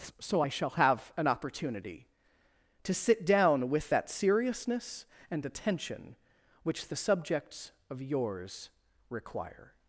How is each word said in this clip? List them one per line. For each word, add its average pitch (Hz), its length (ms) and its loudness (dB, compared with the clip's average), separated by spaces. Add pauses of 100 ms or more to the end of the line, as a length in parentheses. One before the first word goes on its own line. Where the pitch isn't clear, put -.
(180)
So 180 220 0
I 139 100 2
shall 135 220 -4
have 135 460 4
an 156 100 0
opportunity 117 800 -4 (760)
to 190 100 -2
sit 214 320 2
down 160 440 6
with 151 240 0
that 127 200 2
seriousness 233 960 -2 (260)
and 151 140 -4
attention 139 720 -6 (480)
which - 240 -4
the - 80 -8
subjects - 760 -2 (180)
of 131 120 -10
yours 113 680 -4 (400)
require. - 680 -10 (140)